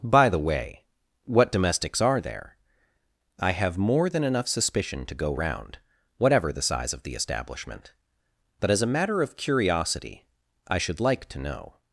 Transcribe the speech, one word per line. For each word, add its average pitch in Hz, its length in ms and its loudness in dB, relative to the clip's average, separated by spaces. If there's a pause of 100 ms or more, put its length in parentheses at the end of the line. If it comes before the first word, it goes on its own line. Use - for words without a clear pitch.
By 123 260 6
the 87 100 2
way, 76 460 -2 (400)
what 120 260 4
domestics 90 500 0
are 127 180 2
there? 57 380 -10 (840)
I 92 120 0
have 90 260 -2
more 131 320 2
than 160 140 -2
enough 131 240 0
suspicion - 580 -2
to - 100 -10
go 76 200 -2
round, 67 460 -4 (400)
whatever 117 340 4
the 69 100 -6
size 62 300 -2
of 65 100 -10
the 65 120 -12
establishment; - 800 -8 (680)
but 95 100 2
as 104 100 4
a 117 60 2
matter 180 360 0
of - 120 -4
curiosity 90 920 0 (420)
I 90 100 0
should 85 220 -4
like 127 280 0
to - 100 -12
know." - 400 -10 (140)